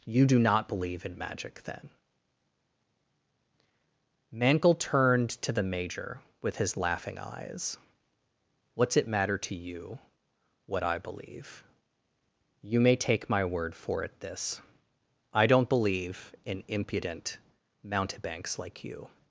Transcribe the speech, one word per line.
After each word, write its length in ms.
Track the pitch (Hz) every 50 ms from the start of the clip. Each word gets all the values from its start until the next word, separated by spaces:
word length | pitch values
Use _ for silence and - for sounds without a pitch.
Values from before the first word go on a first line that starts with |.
| _
"You 200 | 117 110 123 135
do 140 | 131 135 120
not 280 | 113 110 101 110 107
believe 380 | - 110 92 90 90 90 87 -
in 120 | 90 90
magic, 460 | 87 87 85 - - - - _ - _
then?" 280 | - - - - 143 _ _ _ _ _ _ _ _ _ _ _ _ _ _ _ _ _ _ _ _ _ _ _ _ _ _ _ _ _ _ _ _ _ _ _ _ _ _ _ _ _ _ _ _ _ _ _ _
Mankell 420 | - 113 123 127 147 156 - 175 170
turned 560 | 170 - - - 135 131 127 123 123 120 117 - -
to 100 | - -
the 120 | 117 113 95
Major 580 | 95 92 90 90 87 - - 95 - 127 131 _ _ _ _
with 160 | - - -
his 180 | - 107 95 -
laughing 440 | 92 90 87 85 85 - 98 95 -
eyes. 580 | 98 - - - - - - - - - - - _ _ _ _ _ _ _ _ _ _ _ _ _ _ _ _ _ _ _
"What's 240 | 113 123 - -
it 100 | 147 -
matter 300 | 113 107 101 98 98 101
to 160 | 95 - - 101
you 460 | 87 87 87 87 85 85 87 113 131 _ _ _ _ _ _ _ _ _ _ _ _ _
what 180 | - 98 90 85
I 140 | 85 85
believe? 680 | 87 - - - - - - - - 139 - - - - _ _ _ _ _ _ _ _ _ _ _ _ _ _ _ _ _ _ _ -
You 160 | 101 113 120
may 160 | 120 123 123
take 340 | 120 - - 117 - - -
my 160 | 113 98 98
word 300 | 90 90 85 82 82 -
for 280 | - - - 92 87 87
it 160 | 85 _ _
this 400 | - 90 - - - - - - - _ _ _ _ _ _ _ _ _ _ _ _ _ -
I 120 | 110 107
don't 240 | 113 131 131 123 -
believe 640 | 135 123 110 101 95 92 90 87 - - - - - _ _
in 180 | - 98 95 -
impudent 680 | - 110 104 104 - - 135 - 92 82 78 _ - - - _ _ _ _ _ _ _ _ -
mountebanks 760 | 101 101 98 95 95 - - - 90 82 85 - - -
like 260 | - 90 90 _ - -
you." 280 | 110 87 80 82 - _ _ _ _